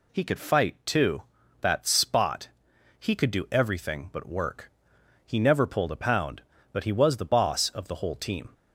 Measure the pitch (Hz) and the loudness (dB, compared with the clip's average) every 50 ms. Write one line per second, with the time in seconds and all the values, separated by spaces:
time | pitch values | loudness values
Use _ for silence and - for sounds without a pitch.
0 | _ _ _ 196 180 - 92 - - - 156 151 123 82 - _ _ - - 156 | _ _ _ -6 -2 -2 -4 -6 0 2 4 4 4 2 -2 _ _ 0 2 4
1 | 139 95 76 - - _ _ _ _ _ _ _ - 95 80 - - - - - | 4 4 2 -2 -8 _ _ _ _ _ _ _ 0 0 0 0 0 0 0 0
2 | - - - 120 104 78 64 - - - _ _ _ _ _ _ _ _ _ _ | 0 2 2 2 2 0 -2 -8 -12 -20 _ _ _ _ _ _ _ _ _ _
3 | - - 220 - - 123 104 95 85 - - 127 127 110 98 85 - 90 76 71 | -2 -2 0 0 0 0 0 -2 -2 0 0 0 2 0 -2 -4 -4 -6 -8 -8
4 | 69 90 - 80 - - 76 92 85 71 - - - - _ _ _ _ _ _ | -10 -10 -10 -10 -10 -6 -4 -4 -4 -4 -6 -10 -20 -20 _ _ _ _ _ _
5 | _ _ _ _ _ _ - 110 107 135 151 143 127 - - 104 90 80 76 - | _ _ _ _ _ _ -2 2 4 4 4 4 2 0 0 -2 -2 -2 -4 -4
6 | - 120 120 101 80 69 60 - _ _ _ _ _ _ - 101 - 110 101 107 | -2 0 0 0 -2 -4 -8 -14 _ _ _ _ _ _ -6 -4 -2 -2 2 4
7 | 139 160 139 110 - - 120 120 104 82 71 - - - _ - 95 - 87 - | 4 2 2 -2 -2 2 2 4 4 2 0 -2 -4 -4 _ -8 -8 -8 -8 -6
8 | - 87 73 - - - 101 78 57 58 - _ _ _ | -4 -6 -6 -6 -6 -6 -6 -6 -8 -12 -20 _ _ _